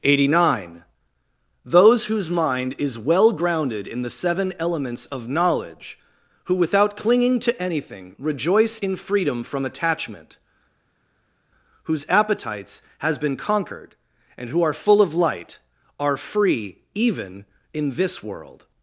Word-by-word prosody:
Eighty 145 +4 +4
nine, 85 -4 -3 0.8
Those 215 +7 +6
whose 215 -4 0
mind 130 -7 -1
is 140 -5 -2
well 170 - +4
grounded 155 - -2
in 125 - -7
the 120 - -5
(seven) 180 +6 +3
elements 160 -8 -2
of 125 -4 -10
knowledge, 175 +6 -2 0.5
who 180 - 0
without 200 +4 +2
clinging 245 +3 +2
to 240 -3 +1
anything, 135 - -6
rejoice 180 - +2
in 195 -3 -3
freedom 185 -12 -2
from 135 +2 -5
attachment, 155 - -4 1.5
whose 155 -2 -1
appetites 205 - 0 0.2
has 160 -1 -1
been 145 -3 -3
conquered, 210 -2 -4 0.4
and 125 -1 -11
who 170 +5 0
are 155 -3 +1
full 205 +7 +4
of 180 -7 +3
light, 165 - -2 0.4
are 145 -1 -1
free 145 - -1
(even) 105 - -2 0.3
in 150 -3 -3
this 185 +6 +1
world. 105 -1 -13
160 Hz, 130 wpm, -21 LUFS, 130-195 Hz, 1.5 s, Those